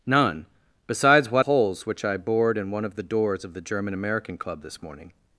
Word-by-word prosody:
"None 125 - +2 0.4
besides 140 -3 +6
what 130 +1 +4
holes 110 -8 +1
which 110 - -6
I 100 -2 0
bored 110 +4 0
in 100 -2 -5
one 105 +1 -4
of 105 -2 -8
the 105 - -6
doors 105 -3 -2
of 90 - -14
the 95 - -10
German 100 +2 -5
American 100 -1 -4
Club - - -9
this - - -14
morning." - - -16
105 Hz, 210 wpm, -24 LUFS, 95-115 Hz, 0.4 s, besides